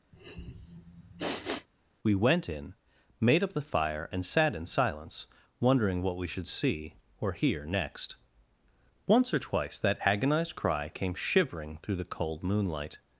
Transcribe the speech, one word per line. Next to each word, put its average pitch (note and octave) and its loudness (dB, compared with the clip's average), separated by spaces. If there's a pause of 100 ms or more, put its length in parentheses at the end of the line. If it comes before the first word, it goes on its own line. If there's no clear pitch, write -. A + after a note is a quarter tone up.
(2000)
We G#2+ 6
went B2+ 4
in, D2 -8 (460)
made D3 6
up F#3 -6
the D3+ -2
fire, D#2 -2
and F#2 -4
sat D#3 2
in E2 -6
silence, E2 -2 (340)
wondering A2 4
what F#2 0
we F2+ -2
should F2 -6
see D#2 -2 (240)
or G2+ -2
hear F2 0
next. E2 -4 (920)
Once B3 4
or D3+ 2
twice D2 -2
that G#2 0
agonized C3+ 2
cry D#2 0
came F#2 -4
shivering D#2 -2
through G2 -2
the F2 -4
cold D#2+ -4
moonlight. F2+ -2 (200)